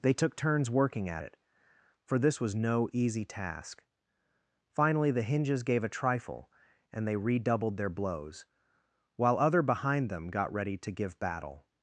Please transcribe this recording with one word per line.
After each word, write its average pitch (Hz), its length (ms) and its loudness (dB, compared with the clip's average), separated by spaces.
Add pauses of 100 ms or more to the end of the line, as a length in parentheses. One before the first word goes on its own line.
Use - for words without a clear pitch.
They 131 120 4
took - 220 0
turns 151 340 0
working 120 400 0
at 82 140 -6
it, - 160 -12 (680)
for 131 140 2
this 139 220 2
was 107 140 0
no 113 380 2
easy 117 320 0
task. 85 600 -10 (880)
Finally 151 380 4
the 120 120 2
hinges 139 400 0
gave 120 220 2
a 110 40 -4
trifle, 120 640 -4 (420)
and 110 140 -4
they 107 100 0
redoubled 113 600 0
their 101 120 -2
blows, 85 580 -6 (680)
while 120 220 4
other 156 240 4
behind 135 460 0
them 87 220 -6
got 101 220 0
ready 98 260 -2
to - 120 -8
give 95 280 -6
battle. 78 460 -6 (180)